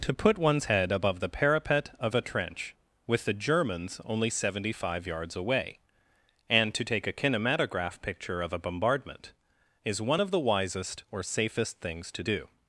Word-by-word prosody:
To 145 - 0
put 215 +6 +4
one's 150 -3 +4
head 100 -4 +3
above 100 -2 +1
the 95 - -1
parapet 145 - +2
of - - -2
a - - +5
trench, - - -4 0.3
with 115 0 +1
the 110 - +2
Germans 105 - 0
only 110 0 0
seventy 105 -1 -1
five 85 -5 -4
yards 85 -1 -6
away, 90 - -1 0.7
and 110 -1 +6
to - - -1
take - - 0
a - - -1
kinematograph 90 +1 +1
picture 90 -1 -5
of 85 0 -4
a 90 - -2
bombardment, 110 +11 -2 0.5
is 110 -1 -2
one 125 - +3
of 205 -1 +2
the 190 -1 +2
wisest 95 - -1
or - - -5
safest 110 0 -1
things 85 -1 -7
to - - -7
do! - - -2
105 Hz, 175 wpm, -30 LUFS, 90-130 Hz, 0.7 s, and